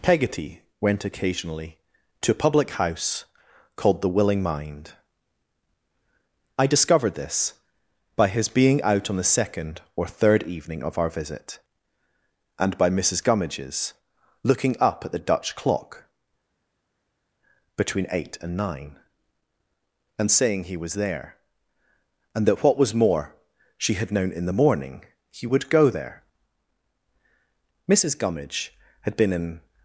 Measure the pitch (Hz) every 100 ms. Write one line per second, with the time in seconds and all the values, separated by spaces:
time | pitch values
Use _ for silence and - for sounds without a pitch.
0 | - 170 120 - 76 82 _ _ 104 101
1 | 101 - 95 87 87 80 80 _ _ _
2 | _ _ - 107 156 147 139 - 87 82
3 | - - - _ _ _ _ - 104 87
4 | 95 92 104 101 90 76 76 73 78 -
5 | _ _ _ _ _ _ _ _ _ _
6 | _ _ _ _ _ - 139 143 - 165
7 | 117 76 71 - - - _ _ _ _
8 | _ - 101 110 110 131 131 143 104 101
9 | - 95 90 - 107 - 80 82 _ -
10 | 85 - 110 107 - 85 80 80 69 85
11 | 82 82 76 73 - - _ _ _ _
12 | _ _ _ _ _ - 95 - 90 95
13 | 90 90 - 110 82 - 67 - - -
14 | _ _ _ _ 120 131 135 120 120 -
15 | - 85 82 80 - - 139 87 - -
16 | _ _ _ _ _ _ _ _ _ _
17 | _ _ _ _ _ _ _ - 101 101
18 | 92 90 76 - 85 87 101 69 71 73
19 | _ _ _ _ _ _ _ _ _ _
20 | _ - 104 - 123 98 87 90 82 101
21 | 101 76 - _ _ _ _ _ _ _
22 | _ _ _ 113 104 98 139 131 123 113
23 | 110 82 73 _ _ _ _ _ - 98
24 | 110 104 92 82 90 95 147 90 67 67
25 | - _ _ - 117 131 - 156 143 92
26 | 64 - _ _ _ _ _ _ _ _
27 | _ _ _ _ _ _ _ _ - 208
28 | 156 - 98 80 71 - - _ _ _
29 | - - 104 87 85 82 _ _